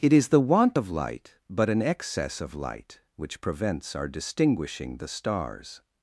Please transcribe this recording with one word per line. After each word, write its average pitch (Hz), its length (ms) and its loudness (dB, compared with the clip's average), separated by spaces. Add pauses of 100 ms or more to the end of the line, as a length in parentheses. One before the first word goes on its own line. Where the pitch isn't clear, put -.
It 143 100 6
is 147 180 6
the 151 100 8
want 175 400 4
of 110 120 0
light, 69 460 -6 (160)
but 101 180 2
an 110 140 2
excess - 580 -4
of 71 140 -10
light, 64 460 -10 (160)
which - 240 -10
prevents 87 560 -4
our 73 100 -4
distinguishing 76 920 -2
the - 100 -12
stars. 73 720 -8 (220)